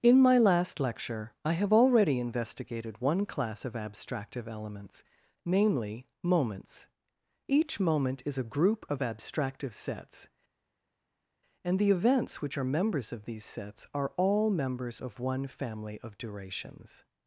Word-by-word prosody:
In 245 Hz, +2 st, +9 dB
my 255 Hz, -1 st, +8 dB
last 180 Hz, -7 st, +4 dB
lecture 115 Hz, -4 st, -3 dB
I 155 Hz, -, +2 dB
have 200 Hz, +4 st, 0 dB
already 220 Hz, -, +7 dB
investigated 115 Hz, -2 st, -5 dB
one 170 Hz, +10 st, +2 dB
class 115 Hz, -, -4 dB
of 125 Hz, -, -5 dB
abstractive 110 Hz, +1 st, -7 dB
elements, 105 Hz, -3 st, -10 dB, 0.4 s
namely 135 Hz, -, +1 dB, 0.2 s
moments. 145 Hz, -, -1 dB, 0.6 s
Each 305 Hz, +1 st, +2 dB
moment 140 Hz, -8 st, +1 dB
is 145 Hz, -, -3 dB
a 125 Hz, -4 st, -4 dB
group 190 Hz, -, +2 dB
of 145 Hz, -, -1 dB
abstractive 130 Hz, +1 st, -3 dB
sets, -, -, -9 dB, 1.4 s
and 180 Hz, +1 st, +1 dB
the 200 Hz, 0 st, +5 dB
events 235 Hz, +5 st, +2 dB
which 145 Hz, 0 st, -3 dB
are 135 Hz, -, -1 dB
members 150 Hz, -, 0 dB
of 110 Hz, -3 st, -9 dB
these 110 Hz, -3 st, -8 dB
sets 105 Hz, +2 st, -10 dB
are 140 Hz, -1 st, -1 dB
all 205 Hz, +4 st, +3 dB
members 130 Hz, -, -2 dB
of 125 Hz, -2 st, -9 dB
one 130 Hz, +2 st, -2 dB
family 110 Hz, -6 st, -8 dB
of 110 Hz, -3 st, -12 dB
durations. 100 Hz, -5 st, -9 dB
130 Hz, 140 wpm, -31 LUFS, 115-180 Hz, 1.4 s, In